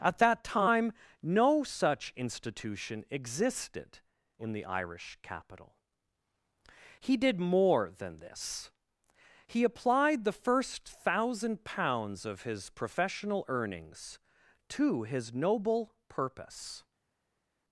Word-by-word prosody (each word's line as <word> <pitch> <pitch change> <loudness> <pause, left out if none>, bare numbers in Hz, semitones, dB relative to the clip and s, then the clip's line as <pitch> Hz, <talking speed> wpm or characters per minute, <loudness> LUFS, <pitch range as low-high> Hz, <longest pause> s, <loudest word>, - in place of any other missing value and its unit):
At 180 +2 +3
that 230 -1 +6
time 230 +1 +4 0.3
no 245 - +5
such 150 - 0
institution 110 -2 -7
existed 140 - -3 0.4
in 110 0 -6
the 105 - -6
Irish 90 -2 -6
capital. - - -14 1.2
He 265 +1 +2
did 260 -8 +3
more 180 0 +4
than 95 -4 -11
this. - - -8 0.8
He 235 +1 +1
applied 255 +1 +4
the 210 - +2
first 245 +5 0
thousand 225 -1 -1
pounds 110 -6 -2
of 105 0 -7
his 105 -6 -7
professional 190 - -2
earnings 100 -11 -6 0.5
to 280 - +1
his 120 0 -5
noble 220 - +1 0.2
purpose. 130 -1 -7
175 Hz, 100 wpm, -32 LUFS, -, 1.2 s, that